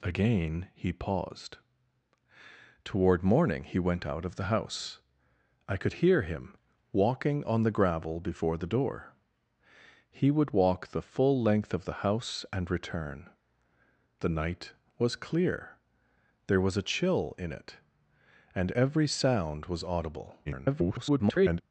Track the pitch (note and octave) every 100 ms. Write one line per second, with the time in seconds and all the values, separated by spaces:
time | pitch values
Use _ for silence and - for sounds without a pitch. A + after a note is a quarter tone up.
0 | F#2+ E2+ G#2+ G#2+ D#2+ D#2+ F#2 _ F#2+ -
1 | - F#2+ - - - - _ _ _ _
2 | _ _ _ - - - - _ - G2+
3 | F#2 F2+ F2+ B2 D#3+ C#2+ C#2+ F#2+ F2 F2
4 | D2+ D2 F2+ - F#2 G#2+ - - - -
5 | _ _ _ _ _ _ - G2 G#2 -
6 | E3+ F3 E2 D2+ B1+ - _ _ _ G2
7 | G#2 B2+ D3 D3 - A2+ A2+ G#2 F#2 E2
8 | D#2+ E2 F2 - E2 E2 F2 A#2 C#3 A1+
9 | - _ _ _ _ _ _ - - _
10 | _ - C#3 D3 D3 G2+ F#2 F2+ - E2+
11 | - - C3+ C3+ A2 G#2+ G#2+ F2 E2 D2
12 | G2 A2 - - - F#2+ F2+ F2+ - F2
13 | D2 C2+ E2+ _ _ _ _ _ _ _
14 | _ _ F2+ D#2+ D#2+ F2+ - _ _ _
15 | A#2+ - - D#3+ F3 - - - _ _
16 | _ _ _ _ - G2 F#2 G2 - -
17 | F3+ D3 D2+ - F2 C#2 - - _ _
18 | _ _ _ _ _ F#2+ F2+ - C3+ D#3
19 | D3 - C3+ A#2 D#2+ D2+ D2+ E2+ E2+ F2
20 | D#2+ D2 - - D2 C2+ C3+ D3 E3+ B2
21 | - C#3+ G2+ - F#3+ E3+ _